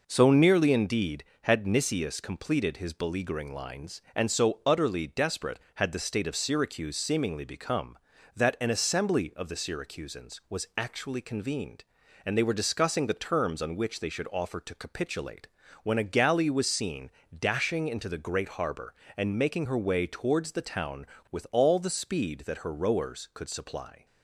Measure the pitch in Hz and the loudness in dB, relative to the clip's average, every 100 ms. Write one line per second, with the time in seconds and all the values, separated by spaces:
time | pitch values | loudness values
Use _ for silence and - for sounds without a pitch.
0 | _ - 131 139 170 185 151 127 101 113 | _ 8 10 10 8 8 6 4 4 2
1 | 90 76 - _ - 113 101 117 - 92 | 0 -4 -12 _ 2 2 4 2 2 -2
2 | 76 - - 90 - 151 92 76 87 78 | -2 -6 -8 -8 -2 0 0 -2 -8 -4
3 | 85 92 87 78 73 69 65 65 82 - | -4 -2 -4 -6 -6 -8 -10 -10 -12 -16
4 | _ - 110 - 113 - - 160 143 90 | _ -2 0 4 2 4 2 2 2 0
5 | 76 - 156 - 69 62 _ - 98 85 | -4 -2 -2 -2 -6 -8 _ -2 -2 -2
6 | - 110 82 - - 151 143 - 80 - | -2 -2 -2 -4 -2 0 -2 -4 -6 -6
7 | - 156 117 76 127 - - 117 64 - | -2 0 0 -4 -8 -10 -4 -4 -4 -16
8 | _ _ - - 123 - 120 110 - 170 | _ _ -20 0 0 2 -2 0 0 0
9 | 208 160 82 - 87 - - 76 67 - | 2 0 0 -8 -8 -6 -6 -6 -8 -12
10 | 73 65 62 - _ 95 - - 120 - | -12 -12 -14 -18 _ -8 -6 -6 -6 -8
11 | - 127 - 110 110 147 73 55 _ _ | -8 -8 -6 -6 -4 -6 -6 -12 _ _
12 | _ - 101 107 113 107 - - 165 - | _ -10 0 2 4 2 0 2 0 4
13 | 131 85 - 165 101 78 78 87 110 - | 2 2 0 0 2 0 -4 -2 -4 -2
14 | 82 - 82 92 87 90 - - - - | -6 -6 -4 -4 -4 -6 -10 -14 -14 -8
15 | 175 - 67 52 - _ - - 107 110 | -6 -4 -8 -12 -20 _ -20 -8 0 0
16 | 104 120 131 170 156 135 123 - 98 69 | 2 4 4 4 2 2 0 -2 -4 -6
17 | 67 _ _ 85 104 127 - 165 156 117 | -12 _ _ -2 0 0 -2 -2 -2 -4
18 | 95 85 80 92 98 - 82 73 58 _ | -4 -6 -2 -2 -2 -4 -4 -4 -12 _
19 | - - 101 101 147 170 135 127 98 90 | -16 -4 -2 0 0 0 -2 -2 2 0
20 | 90 - 123 156 160 - - - 78 69 | 0 -2 0 2 0 -8 -6 -6 -6 -8
21 | 69 - _ 87 - 117 143 180 180 - | -14 -20 _ -10 0 4 6 4 0 -4
22 | - 180 90 71 71 78 - 76 92 107 | -2 -2 -2 -4 -6 -6 -6 -2 0 2
23 | 65 64 - - - - - 73 64 - | -2 -8 -16 -12 -10 -10 -8 -10 -10 -20
24 | _ _ | _ _